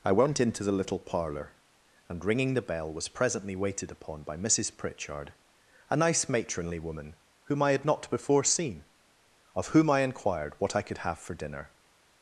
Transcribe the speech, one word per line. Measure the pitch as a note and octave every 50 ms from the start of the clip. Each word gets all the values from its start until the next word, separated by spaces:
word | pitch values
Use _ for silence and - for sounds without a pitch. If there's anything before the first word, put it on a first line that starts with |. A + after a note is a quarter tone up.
| -
I | G#2
went | G2 G#2 C3 D3+ D3 -
into | B2 A#2 - - G2+
the | G2+
little | G2+ F#2+ F#2+ - G2
parlour, | F2+ - - - F2 E2+ D#2 D2 C#2+ - - - _ _ _ _ _ _ _ _ _ _ -
and, | - E2+ D#2+
ringing | G2 A2 B2+ C3 C3 C3
the | B2
bell, | - - E2 E2 D#2+ D#2+
was | D#2 D#2+ -
presently | - - - B2 B2 A#2+ A2 G2 G2+ F#2+
waited | F#2 G2 G2+ G2 - F#2+ -
upon | - - - - D#2 D2+ D2
by | - D2+
Missus | E2 F#2+ A2 - - A2 -
Pritchard, | - - - E2 D#2 - - - D2+ D2 C#2+ - - _ _ _ _ _ _ _ _ - - _
a | -
nice | D3 E3 E3+ E3 - -
matronly | - C3 A#2 F#2+ - - F#2 E2+ E2+ E2+ E2
woman, | D#2+ E2 D#2 D#2 D2 D2+ D#2+ _ _ _ _ _ _
whom | - D3 C#3+
I | C#3+ C#3+
had | C#3 C3+ C#3
not | D3+ D3 - - -
before | - A#2+ - - C#3+ C#3+ C3+
seen, | - - - F3 C3 F2+ D2+ - _ _ _ _ _ _ _ _ _ _ _ _ _ _
of | F#2+ -
whom | - - D#3 D#3 D#3
I | C#3 C3+
inquired | C3+ C3 B2 - - G2+ F2+ D#2 D2+ D2 - -
what | G2+ G2 -
I | G#2+
could | G2 - G2 -
have | - F#2 E2 -
for | - - F2
dinner. | D#2+ D#2+ D2 C#2+ C#2 D2+ - _ _ _ _ _ _ _ _ _ _